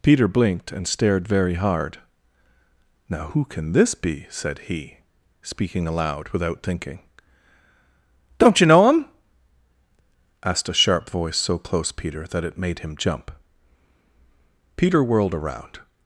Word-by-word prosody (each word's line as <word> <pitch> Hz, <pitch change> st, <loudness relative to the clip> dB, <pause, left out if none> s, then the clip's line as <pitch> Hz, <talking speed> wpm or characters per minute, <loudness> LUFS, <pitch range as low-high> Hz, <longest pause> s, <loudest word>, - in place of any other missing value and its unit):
Peter 145 Hz, -7 st, +6 dB
blinked 100 Hz, -3 st, 0 dB
and 90 Hz, -3 st, -8 dB
stared 100 Hz, -4 st, +1 dB
very 95 Hz, -4 st, +1 dB
hard. 85 Hz, -6 st, -3 dB, 1.1 s
"Now -, -, -7 dB
who 150 Hz, -2 st, -2 dB
can 80 Hz, -7 st, -8 dB
this -, -, +5 dB
be?" -, -, -6 dB
said -, -, -7 dB
he, 80 Hz, -5 st, -10 dB, 0.4 s
speaking 85 Hz, -2 st, -5 dB
aloud 80 Hz, -2 st, -4 dB
without 85 Hz, -1 st, -4 dB
thinking. 90 Hz, -2 st, -7 dB, 1.4 s
"Don't 235 Hz, -6 st, +7 dB
you 180 Hz, -, +8 dB
know 175 Hz, +8 st, +9 dB
him?" 310 Hz, +1 st, +3 dB, 1.4 s
asked -, -, -1 dB
a -, -, -4 dB
sharp -, -, +4 dB
voice 85 Hz, -2 st, -4 dB
so 85 Hz, -, 0 dB
close -, -, -3 dB
Peter 80 Hz, 0 st, -9 dB
that 85 Hz, -2 st, -5 dB
it 85 Hz, -, -8 dB
made 90 Hz, -2 st, -5 dB
him 80 Hz, -2 st, -11 dB
jump. -, -, -4 dB, 1.4 s
Peter 175 Hz, -4 st, +3 dB
whirled 110 Hz, -7 st, +1 dB
around. 75 Hz, -4 st, -9 dB
90 Hz, 135 wpm, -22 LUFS, 80-115 Hz, 1.4 s, know